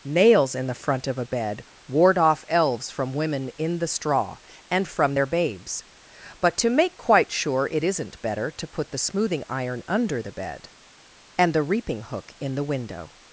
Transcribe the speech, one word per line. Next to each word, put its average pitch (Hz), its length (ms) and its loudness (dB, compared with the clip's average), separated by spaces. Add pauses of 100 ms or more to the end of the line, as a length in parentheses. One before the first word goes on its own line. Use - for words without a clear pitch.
Nails 165 520 6
in 131 120 -2
the 127 60 -4
front 131 340 -2
of 123 100 -2
a 127 80 -4
bed 117 380 -4 (240)
ward 170 300 4
off 160 300 2
elves 147 420 2
from 131 240 -4
women 143 440 -2
"in 165 220 -2
the 165 80 -2
straw" 131 500 -2 (320)
and 185 180 0
from 139 280 2
their 139 140 2
babes; 139 560 -2 (580)
but 175 160 2
to 233 120 0
make 311 280 2
quite - 340 4
sure 135 400 0
it 156 120 0
isn't 160 380 -4
better 110 300 -4
to - 160 -10
put - 240 -6
the 135 80 -6
smoothing 190 500 -2
iron 127 380 -4
under 175 360 0
the 101 100 -10
bed, 87 360 -10 (680)
and 175 160 2
the 151 100 2
reaping 143 400 -4
hook - 360 -10
in 135 160 -6
the 143 80 -4
window. 113 500 -6 (200)